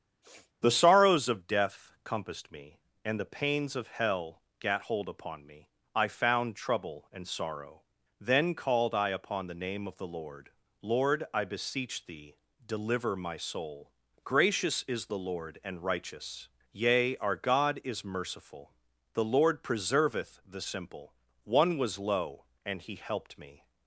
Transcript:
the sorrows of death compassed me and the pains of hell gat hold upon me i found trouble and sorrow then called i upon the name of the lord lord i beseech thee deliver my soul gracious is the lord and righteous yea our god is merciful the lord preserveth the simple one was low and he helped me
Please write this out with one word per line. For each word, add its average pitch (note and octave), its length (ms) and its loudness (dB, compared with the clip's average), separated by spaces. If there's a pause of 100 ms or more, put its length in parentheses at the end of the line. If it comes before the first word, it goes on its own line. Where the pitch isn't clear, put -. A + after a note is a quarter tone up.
(640)
the A#2+ 80 6
sorrows F3+ 560 8
of G#2 180 -2
death G2+ 460 0 (140)
compassed G2+ 440 -6
me D2 300 -16 (240)
and G#2+ 160 -2
the - 160 -6
pains D3 400 -2
of A#2+ 140 -6
hell F#2 540 -2 (180)
gat G2+ 220 -2
hold G2+ 260 -4
upon D#2 360 -10
me D2 260 -20 (220)
i G#2+ 140 4
found A#2+ 480 0
trouble F2+ 560 -4
and F2+ 160 -10
sorrow D#2 560 -6 (380)
then C#3 340 2
called A#2 400 0
i G2+ 140 2
upon F#2+ 380 -4
the F2 120 -10
name G2 300 -6
of - 80 -14
the F#2+ 100 -8
lord D2+ 460 -10 (280)
lord C3+ 520 2
i G#2+ 100 0
beseech G2+ 640 -6
thee D2+ 320 -14 (280)
deliver A2 520 -2
my F2 180 -6
soul D#2 560 -8 (320)
gracious E3 640 2
is A#2 200 -4
the G#2 120 -4
lord E2+ 460 -6
and F2+ 180 -8
righteous - 640 -4 (240)
yea B2 460 2
our G2+ 180 0
god C#3 480 2
is A#2+ 220 -6
merciful F2+ 680 -8 (420)
the A2+ 100 2
lord D3 400 4
preserveth A#2 800 0
the F#2+ 160 -10
simple E2 520 -10 (300)
one D#3 340 4
was G#2+ 220 0
low F#2 460 -2 (200)
and G2 160 -6
he G#2 140 -12
helped - 420 -8
me D2 300 -18 (200)